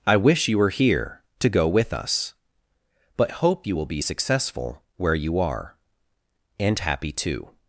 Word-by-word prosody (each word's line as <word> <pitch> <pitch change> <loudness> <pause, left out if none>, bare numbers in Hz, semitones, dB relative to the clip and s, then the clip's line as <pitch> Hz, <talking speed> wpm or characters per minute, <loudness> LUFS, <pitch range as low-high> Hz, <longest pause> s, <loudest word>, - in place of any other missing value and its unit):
I 105 +1 +6
wish 155 - +5
you 110 -2 +2
were 100 -1 +5
here 125 +6 +1 0.2
to - - +4
go 80 - +3
with 110 +7 +2
us, - - -1 0.8
but - - +2
hope 175 - 0
you 95 -3 -2
will 80 -3 -3
be 75 -3 -5
successful 75 - -2 0.2
where 80 -3 +1
you 80 +3 -2
are, 85 -5 -3 0.8
and 105 +1 +1
happy 75 -4 -3
too. 75 - -5
95 Hz, 165 wpm, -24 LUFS, 80-115 Hz, 0.8 s, I